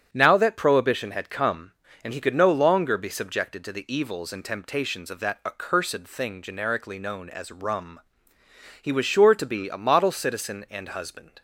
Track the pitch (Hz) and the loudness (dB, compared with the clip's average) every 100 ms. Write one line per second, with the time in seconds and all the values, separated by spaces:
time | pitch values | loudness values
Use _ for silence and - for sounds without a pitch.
0 | _ 131 139 190 220 - 147 139 123 120 | _ 4 6 8 4 4 6 6 4 -2
1 | 107 98 - - 120 82 90 _ _ - | -4 -8 -8 -2 -2 -2 -12 _ _ -14
2 | 117 131 135 131 185 143 151 190 151 104 | -10 -4 -2 4 4 6 4 4 0 -2
3 | 95 - 98 101 95 95 95 98 98 135 | -4 -8 -6 -4 -4 -8 -10 -12 -6 -6
4 | 131 90 85 98 - 107 95 143 135 95 | -4 -6 -8 -10 -8 -10 -6 -6 -4 -8
5 | 85 92 104 - - - - 175 175 98 | -10 -6 -4 -4 -8 -10 -2 0 0 -8
6 | 87 - 123 95 87 95 107 117 107 95 | -10 -8 -6 -6 -12 -6 -4 -4 -6 -8
7 | 101 98 87 - 92 90 101 104 87 80 | -8 -8 -10 -14 -14 -8 -4 -4 -6 -18
8 | _ _ _ _ _ - - - 147 135 | _ _ _ _ _ -20 -20 -10 -4 -2
9 | 120 196 214 214 127 107 98 95 113 156 | 0 6 6 6 0 -6 -6 -4 4 4
10 | 190 - 135 117 - 101 101 101 92 95 | 4 0 -4 -4 -8 -10 -12 -12 -10 -10
11 | 85 - 80 - | -10 -14 -20 -20